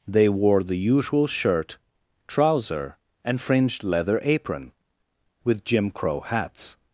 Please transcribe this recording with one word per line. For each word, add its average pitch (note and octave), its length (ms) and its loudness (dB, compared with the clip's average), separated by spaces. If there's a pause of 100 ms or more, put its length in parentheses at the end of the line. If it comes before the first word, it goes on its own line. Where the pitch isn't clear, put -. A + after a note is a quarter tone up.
They G#2+ 220 4
wore G2+ 340 4
the F2+ 140 -2
usual C#3 500 0
shirt, F2 500 -2 (500)
trouser, A2+ 720 -2 (260)
and B2 160 -2
fringed C3 460 0
leather F2+ 400 0
apron, E2+ 480 -4 (720)
with A2 200 0
jim G#2 280 0
crow D2+ 300 -4
hats. - 560 -6 (160)